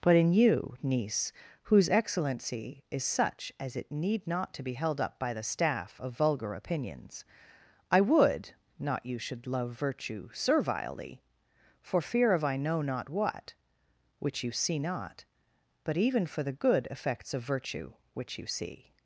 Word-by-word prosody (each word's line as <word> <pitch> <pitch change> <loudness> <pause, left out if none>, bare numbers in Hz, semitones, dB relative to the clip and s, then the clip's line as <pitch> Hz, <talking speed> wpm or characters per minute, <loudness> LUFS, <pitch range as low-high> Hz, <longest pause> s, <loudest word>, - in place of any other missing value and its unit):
But 175 -1 +8
in 170 0 +7
you, 220 - +5
niece, 120 -6 0 0.3
whose 200 -4 +7
excellency 140 - 0
is 135 -3 -3
such - - 0
as 135 -2 -7
it - - -7
need 190 +8 -1
not 180 +2 -2
to 135 - -8
be 130 -1 -4
held 150 +3 -2
up - - -3
by 125 -2 -2
the 110 -1 -7
staff 140 +7 -1
of 125 -2 -7
vulgar 145 -9 +1
opinions, 130 - -7 0.7
I 185 +2 +8
would 265 +12 +5 0.3
(not 140 -4 -2
you 125 -1 -5
should 120 +1 -7
love 125 -2 -3
virtue 120 -6 -5
servilely, - - 0 0.6
for 180 - +1
fear 235 +5 +4
of 165 -4 +2
I 140 -2 +1
know 160 +3 0
not 135 -3 -3
what, 205 +7 -2 0.6
which 140 -2 -3
you 120 - -2
see 160 +6 +1
not, 175 +5 -5 0.6
but 155 0 -2
even 235 0 +3
for 150 -1 -5
the 140 -1 -3
good 245 - +3
effects 135 0 -4
of 130 - -4
virtue 135 0 -4 0.2
which - - -7
you - - -11
see. - - -6
145 Hz, 165 wpm, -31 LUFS, 125-175 Hz, 0.7 s, But